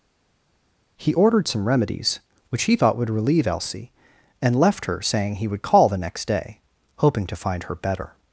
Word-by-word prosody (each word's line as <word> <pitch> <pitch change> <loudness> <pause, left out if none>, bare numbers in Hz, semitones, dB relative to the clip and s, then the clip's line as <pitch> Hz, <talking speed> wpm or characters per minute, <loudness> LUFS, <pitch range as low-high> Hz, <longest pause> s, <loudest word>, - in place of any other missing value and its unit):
He 155 - -1
ordered 215 +2 +4
some 110 -5 -2
remedies 125 -5 0 0.3
which 120 - -1
he 235 - +4
thought 235 - +3
would 120 -2 -2
relieve 140 +9 +1
Elsie, - - -5 0.5
and 125 0 +2
left 185 +9 +3
her, - - -4
saying 105 -2 -1
he 110 +3 -4
would 100 0 -6
call 200 -2 +6
the 100 -2 -4
next 85 -2 -6
day, - - -4 0.4
hoping 130 -10 +2
to - - -8
find 90 +1 -5
her 90 - -8
better. 95 +2 -6
115 Hz, 180 wpm, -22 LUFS, 100-155 Hz, 0.5 s, call